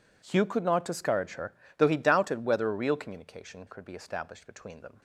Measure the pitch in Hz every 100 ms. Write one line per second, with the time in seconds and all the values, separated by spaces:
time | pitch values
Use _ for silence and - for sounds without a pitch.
0 | _ _ - 180 202 226 180 175 175 165
1 | - 107 92 - 82 _ - - 151 151
2 | 147 170 190 120 117 113 110 101 127 147
3 | 107 92 82 90 85 92 92 - 92 90
4 | - 90 82 - - - 101 80 - -